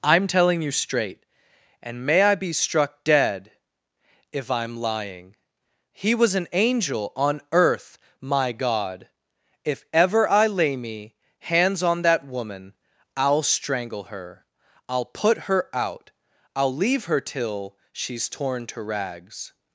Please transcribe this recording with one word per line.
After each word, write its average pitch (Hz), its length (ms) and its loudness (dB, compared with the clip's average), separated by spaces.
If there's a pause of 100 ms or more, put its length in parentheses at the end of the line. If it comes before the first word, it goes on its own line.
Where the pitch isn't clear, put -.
I'm 170 220 6
telling 180 360 4
you 151 100 -2
straight, 110 540 -4 (560)
and 120 240 -10
may 165 180 4
I 202 120 6
be 175 180 -6
struck - 500 0
dead 113 480 2 (800)
if 131 180 -6
I'm 117 300 -2
lying! 101 560 -6 (560)
He 220 240 0
was 220 180 4
an 185 180 0
angel 180 640 0
on 147 260 0 (100)
earth 156 460 2 (240)
my 135 300 0
God, 110 580 -4 (560)
if 143 260 -2
ever 185 360 4
I 208 180 4
lay 175 300 0
me 110 380 -10 (260)
hands 175 420 0
on 170 200 0
that 165 240 2
woman, 104 480 -8 (420)
I'll 139 260 2
strangle 120 600 -4
her. 90 400 -14 (440)
I'll 127 160 -2
put 220 340 0
her 190 360 -2
out! 107 380 -6 (420)
I'll 135 200 0
leave 226 320 0
her 160 160 0
till 104 560 -6 (160)
she's - 360 -8
torn 127 400 -4
to 113 140 -10
rags!" 98 720 -8 (200)